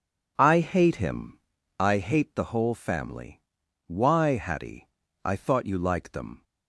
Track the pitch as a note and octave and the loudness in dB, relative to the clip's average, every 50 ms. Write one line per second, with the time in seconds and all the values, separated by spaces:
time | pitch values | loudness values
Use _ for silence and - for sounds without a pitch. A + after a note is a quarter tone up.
0 | _ _ _ _ _ _ _ - C3 D3+ E3 E3+ D#3+ - - F#3 F3 E3+ E3 - | _ _ _ _ _ _ _ 4 6 6 6 4 2 0 2 4 4 4 4 2
1 | G2+ C#2+ B1 A#1+ A1+ A1+ - _ _ _ _ _ _ _ _ - F#2+ G2+ G#2 G2+ | -4 -4 -4 -6 -10 -12 -18 _ _ _ _ _ _ _ _ 0 2 2 2 2
2 | F2+ G#2 D3+ D#3 - _ _ - F#2 - - A2+ A2+ A#2+ A#2 - - - F#2 D#2 | 0 0 0 0 0 _ _ -4 -4 -2 -2 -2 -2 -2 -4 -4 -4 -4 -4 -4
3 | B1+ A#1+ A#1 A#1+ A#1+ - - _ _ _ _ _ _ _ _ _ _ - E2 F#2+ | -4 -8 -10 -12 -14 -16 -18 _ _ _ _ _ _ _ _ _ _ -10 -4 0
4 | A#2 C#3 E3 E3 D#3+ D3+ C3+ G#2+ - F#2 D#2+ B1 A#1+ A1+ G#1+ - _ _ _ _ | 2 2 2 2 2 0 0 -2 -2 -6 -6 -6 -8 -12 -14 -16 _ _ _ _
5 | _ _ _ _ _ - G2 - - - C3+ B2 - G2+ F#2+ F2+ F2 F2+ F2+ E2 | _ _ _ _ _ -4 -4 -4 0 0 0 0 0 -2 -4 -2 0 0 -2 -2
6 | - - - D2 B1 A1 A1+ - _ _ _ _ _ | -4 -8 -12 -10 -10 -10 -14 -20 _ _ _ _ _